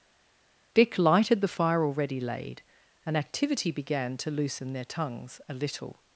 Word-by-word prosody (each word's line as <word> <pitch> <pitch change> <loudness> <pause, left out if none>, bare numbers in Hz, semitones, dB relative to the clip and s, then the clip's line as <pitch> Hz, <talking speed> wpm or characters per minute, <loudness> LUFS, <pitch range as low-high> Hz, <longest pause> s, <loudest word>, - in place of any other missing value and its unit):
Dick 230 -2 +6
lighted 200 +6 +5
the 200 - +1
fire 165 -1 +2
already 140 -2 -1
laid; 120 - -7 0.4
and 155 -1 0
activity 270 - -1
began 140 -4 -3
to 155 - -5
loosen 140 -3 -4
their 130 -2 -7
tongues 125 -5 -7
a - - -6
little. 140 +2 -6
150 Hz, 145 wpm, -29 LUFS, 130-170 Hz, 0.4 s, Dick